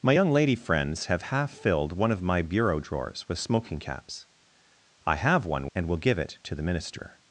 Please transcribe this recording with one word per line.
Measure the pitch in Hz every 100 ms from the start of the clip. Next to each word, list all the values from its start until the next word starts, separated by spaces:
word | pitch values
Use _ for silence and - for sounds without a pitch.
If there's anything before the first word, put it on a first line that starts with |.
"My | 131
young | 151 190
lady | 143 147 120
friends | - 80 71 80 -
have | 87
half | - 135 143
filled | - 107 78 76
one | 87 110
of | 104
my | 90 90
bureau | 80 98 113 78
drawers | 71 73 64 - -
with | 87
smoking | - 117 113 76
caps. | - 67 - - - _ _ _ _ _ _ _ -
I | 76
have | 123 180
one | 92 71 69
and | - 82
will | 85
give | 123 95
it | 71 -
to | -
the | 73
minister." | 80 87 - - - - _